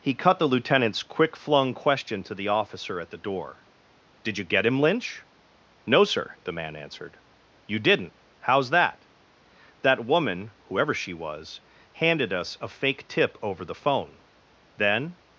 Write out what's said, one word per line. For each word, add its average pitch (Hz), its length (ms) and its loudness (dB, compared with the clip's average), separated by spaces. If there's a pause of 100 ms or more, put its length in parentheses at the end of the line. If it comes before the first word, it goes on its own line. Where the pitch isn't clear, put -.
He 139 120 0
cut 185 240 4
the 160 80 2
lieutenant's 127 560 2
quick - 320 0
flung 135 400 2
question 120 480 -2
to 107 100 -12
the 98 140 -6
officer 101 520 -4
at 82 120 -10
the 87 60 -14
door: 85 500 -8 (560)
"Did 101 160 -4
you 101 40 -6
get 98 220 2
him, 131 160 4
Lynch?" 190 460 0 (580)
"No, 143 180 6
sir," - 400 -2
the 90 80 -6
man 80 240 -8
answered. - 440 -16 (480)
"You 104 100 -4
didn't! 113 360 0 (260)
How's 131 320 2
that? 160 340 0 (760)
That 131 200 4
woman, 110 580 0
whoever 131 340 -2
she - 180 -8
was, 78 480 -12 (320)
handed 160 400 0
us 90 260 -4
a - 80 -10
fake - 400 -4
tip - 360 0
over 95 200 -6
the 82 120 -10
phone, 95 480 -4 (560)
then 110 400 0 (200)